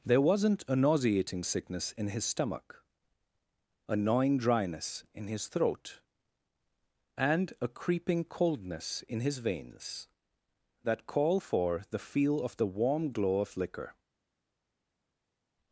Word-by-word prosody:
There 125 Hz, +2 st, +6 dB
wasn't 200 Hz, +6 st, +4 dB
a 130 Hz, -, +2 dB
nauseating 120 Hz, -, +3 dB
sickness 90 Hz, 0 st, -2 dB
in 105 Hz, -2 st, -4 dB
his 100 Hz, -, -2 dB
stomach, -, -, -3 dB, 1.0 s
a -, -, 0 dB
gnawing 125 Hz, +6 st, +3 dB
dryness 110 Hz, -10 st, 0 dB
in 105 Hz, -1 st, -10 dB
his 105 Hz, -1 st, -4 dB
throat, -, -, -1 dB, 1.1 s
and 160 Hz, +7 st, +2 dB
a 120 Hz, -, 0 dB
creeping 170 Hz, +6 st, -1 dB
coldness 110 Hz, -, -2 dB
in 110 Hz, -, -5 dB
his 140 Hz, +3 st, -1 dB
veins 80 Hz, -, -6 dB, 0.8 s
that 115 Hz, 0 st, -1 dB
call 155 Hz, +9 st, +2 dB
for 90 Hz, -, 0 dB
the 110 Hz, -, -3 dB
feel 145 Hz, +6 st, +1 dB
of 125 Hz, -, -5 dB
the -, -, +3 dB
warm 130 Hz, -, 0 dB
glow 100 Hz, -4 st, +1 dB
of 105 Hz, -, -5 dB
liquor. 90 Hz, -1 st, -6 dB
120 Hz, 120 wpm, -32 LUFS, 100-145 Hz, 1.1 s, There